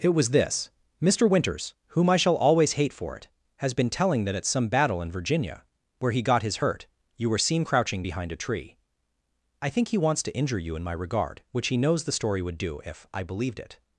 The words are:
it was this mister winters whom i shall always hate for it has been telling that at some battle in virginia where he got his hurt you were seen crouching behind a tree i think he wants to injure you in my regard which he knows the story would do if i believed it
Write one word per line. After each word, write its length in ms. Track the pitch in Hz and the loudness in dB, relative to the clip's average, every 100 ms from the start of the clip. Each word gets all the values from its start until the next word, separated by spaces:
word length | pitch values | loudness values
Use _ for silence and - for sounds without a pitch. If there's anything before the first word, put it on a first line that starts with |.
it 140 | 175 | 2
was 160 | 165 117 | 2 4
this 400 | 135 95 - - _ _ _ | 2 2 -4 -8 _ _ _
mister 280 | 165 - 226 | 0 4 4
winters 480 | 185 117 - - _ _ | 4 2 -4 -10 _ _
whom 200 | 160 175 | 2 4
i 80 | 180 | 4
shall 180 | 180 | 4
always 360 | 160 135 165 151 | 4 4 6 4
hate 200 | - 147 | 2 -2
for 240 | - 82 | -2 -8
it 120 | - - _ _ _ | -8 -16 _ _ _
has 180 | 139 | -2
been 160 | 120 120 | 0 0
telling 320 | - 190 135 | 2 2 2
that 80 | 98 | 0
at 140 | 95 - | -2 -2
some 200 | 135 113 | 0 2
battle 320 | 123 147 90 | 2 2 0
in 120 | 85 | -4
virginia 520 | 90 87 160 92 - _ _ _ _ | -6 -2 0 -2 -8 _ _ _ _
where 120 | 127 | -2
he 120 | 120 | 0
got 180 | 113 120 | 2 2
his 240 | 107 - | 2 -2
hurt 220 | 135 - - _ _ - | -2 -4 -12 _ _ -4
you 100 | 117 | -2
were 100 | 107 | 0
seen 280 | - 165 | 0 -2
crouching 400 | 160 135 113 95 | 0 0 0 -4
behind 320 | 87 80 87 | -6 -6 -6
a 100 | 80 | -8
tree 340 | - 101 67 _ _ _ _ _ _ _ _ _ | -6 -6 -8 _ _ _ _ _ _ _ _ _
i 80 | 143 | -4
think 200 | 240 233 | -2 0
he 80 | 208 | 2
wants 240 | 156 151 | 2 0
to 120 | - | -4
injure 240 | - 139 110 | -4 -2 -2
you 160 | 82 | -4
in 80 | 80 | -4
my 80 | 87 | -4
regard 520 | 85 90 113 82 - _ | -6 -4 -2 -4 -8 _
which 160 | 123 - | -6 -2
he 80 | 123 | 0
knows 260 | 139 170 | 2 0
the 80 | - | -2
story 300 | - 110 98 | -4 -2 -2
would 160 | 87 85 | -4 -4
do 240 | 90 73 | -6 -6
if 260 | - 73 - | -12 -16 -12
i 100 | 95 | -10
believed 340 | 87 95 127 104 | -8 -4 -6 -6
it 220 | - - _ | -16 -20 _